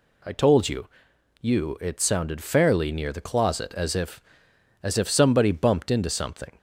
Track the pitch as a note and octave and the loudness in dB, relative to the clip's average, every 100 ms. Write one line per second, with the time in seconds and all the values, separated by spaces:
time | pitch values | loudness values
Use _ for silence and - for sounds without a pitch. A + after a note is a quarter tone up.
0 | _ _ - F#2+ C#3 C#3+ F2+ C2 - _ | _ _ -14 2 6 6 4 -6 -10 _
1 | _ _ _ _ A#2 A#2+ D#2 - F2 E2 | _ _ _ _ -2 0 -2 -6 -8 -4
2 | - F#2+ D#2+ D#2+ - C#3+ E3+ F#2+ D2+ D#2 | -2 0 -2 -6 0 2 4 2 0 -4
3 | D2 C#2+ - A#2+ G#2+ D#2+ - - E2+ F#2 | -6 -8 -4 0 0 -2 -8 -4 -2 -2
4 | F2 - _ _ _ _ _ _ G2+ G#2+ | -4 -10 _ _ _ _ _ _ -4 -2
5 | G2 - C#3+ B2 A2 E2+ A#2+ F#2+ - A#2+ | 0 2 4 4 2 2 2 0 0 -2
6 | E2+ - C2+ - - _ | -2 -4 -6 -8 -16 _